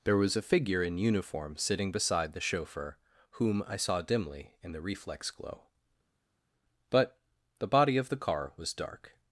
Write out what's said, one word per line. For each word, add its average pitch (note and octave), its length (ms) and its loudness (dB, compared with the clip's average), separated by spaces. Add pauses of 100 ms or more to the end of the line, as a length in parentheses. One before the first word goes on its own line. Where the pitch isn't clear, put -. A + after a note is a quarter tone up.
There G#2 140 4
was G2 180 4
a A2 60 0
figure G2+ 400 2
in F2 160 0
uniform F2+ 600 0
sitting G2 340 -2
beside E2 420 0
the F#2 60 -10
chauffeur, D2 580 -6 (340)
whom G#2 360 2
I G2 100 -6
saw F2+ 240 0
dimly D#2 640 -4
in E2+ 80 -10
the D#2 100 -8
reflex F2 480 -6
glow, - 360 -12 (1200)
but - 280 4 (400)
the - 80 -4
body C#3 300 6
of C3 140 0
the C#3 80 -2
car D2 400 -2
was E2 160 -8
dark. - 380 -10 (200)